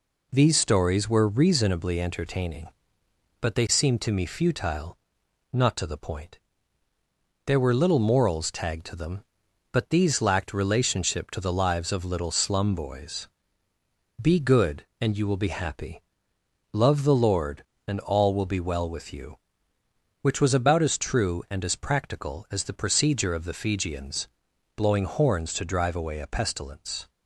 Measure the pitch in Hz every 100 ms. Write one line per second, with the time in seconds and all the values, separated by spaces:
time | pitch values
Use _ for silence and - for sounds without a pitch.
0 | _ _ _ 127 151 151 - 101 90 98
1 | 104 113 107 107 175 165 104 87 90 85
2 | 87 - 85 92 87 78 82 _ _ _
3 | _ _ _ _ 120 113 113 - 143 117
4 | - 98 90 - 170 156 90 76 82 -
5 | _ _ _ _ _ 123 123 - 85 76
6 | - 76 78 - _ _ _ _ _ _
7 | _ _ _ _ - 135 127 123 180 151
8 | 107 131 110 80 - - 85 82 - 87
9 | 82 95 _ _ _ _ _ 127 - 165
10 | 180 131 107 95 - 98 98 110 127 98
11 | 87 87 - - 92 90 92 85 85 98
12 | 90 90 85 - - 98 101 85 69 67
13 | 71 - - _ _ _ _ _ _ _
14 | _ - 151 180 127 127 87 71 - _
15 | 113 104 104 98 98 - 85 - 78 80
16 | _ _ _ _ _ _ _ 107 123 147
17 | 143 135 117 92 73 69 _ _ - 101
18 | - 101 101 98 92 95 87 87 85 80
19 | - 71 67 - _ _ _ _ _ _
20 | _ _ 143 - 139 131 123 165 151 -
21 | - 127 95 85 - 98 90 - - 143
22 | - - - 76 - 98 - - 104 -
23 | 151 139 95 82 85 - 110 101 87 71
24 | 69 69 - _ _ _ _ - 104 104
25 | 95 - 147 90 82 - 85 90 87 85
26 | 80 76 73 - 110 - 67 73 - -
27 | - _